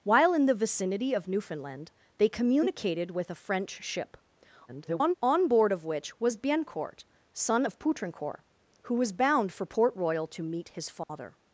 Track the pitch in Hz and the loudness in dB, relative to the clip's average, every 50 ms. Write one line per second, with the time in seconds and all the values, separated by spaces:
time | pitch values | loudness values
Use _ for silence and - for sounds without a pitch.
0 | _ 202 214 254 311 359 349 311 277 269 254 196 196 165 - - 196 185 196 202 | _ 6 6 8 8 6 6 4 4 4 4 2 0 -2 -2 -4 -2 -2 -2 -2
1 | 247 269 254 202 165 185 185 208 202 - 160 151 135 143 131 139 156 - _ _ | -2 -2 -2 -2 -2 -2 -2 -2 -2 -4 -10 -8 -8 -10 -10 -12 -14 -16 _ _
2 | _ _ _ - 208 220 220 - 240 240 254 285 330 370 - - - 196 165 170 | _ _ _ 2 2 2 2 0 2 4 4 4 2 2 -2 -2 -4 -2 -2 -2
3 | 175 175 170 180 170 - 165 - - - 196 185 196 - - - - - - 180 | -4 -4 -4 -6 -6 -6 -10 -12 -4 -2 -2 -2 -2 -6 -10 -12 -10 -8 -6 -6
4 | - _ - _ _ _ _ _ _ _ - - - - 120 139 156 - 165 160 | -6 _ -12 _ _ _ _ _ _ _ -20 -20 -20 -16 -16 -14 -6 -6 -2 0
5 | 285 339 359 _ - 247 285 349 370 285 240 226 220 208 196 170 160 160 156 147 | 2 0 0 _ 2 2 4 4 4 4 6 6 6 4 2 -2 -2 -4 -4 -4
6 | - - - _ 233 240 226 202 - 269 294 320 302 - - 165 143 - - - | -6 -10 -8 _ -2 -2 -2 0 -2 0 0 0 -2 -4 -6 -8 -8 -8 -10 -16
7 | - _ _ _ _ _ _ - - - 226 233 277 226 - _ - 311 311 - | -20 _ _ _ _ _ _ -6 -2 0 0 2 0 -2 -4 _ -2 -2 -2 -2
8 | 214 175 - - 151 147 - - _ _ _ _ _ _ _ _ _ - 240 233 | -6 -10 -8 -8 -8 -8 -8 -10 _ _ _ _ _ _ _ _ _ -4 0 0
9 | 254 214 180 175 254 277 302 269 208 185 - - 190 - - 226 226 247 - 185 | 0 -2 0 0 2 2 2 2 0 -2 -4 -8 -10 -4 0 2 2 2 2 0
10 | 180 160 160 160 156 - - - 165 160 165 170 165 - - 175 156 - - - | -2 -2 0 -2 -4 -6 -8 -8 -8 -6 -6 -8 -8 -10 -12 -12 -12 -12 -10 -12
11 | 165 - 151 147 123 92 _ _ _ _ | -12 -10 -10 -12 -12 -16 _ _ _ _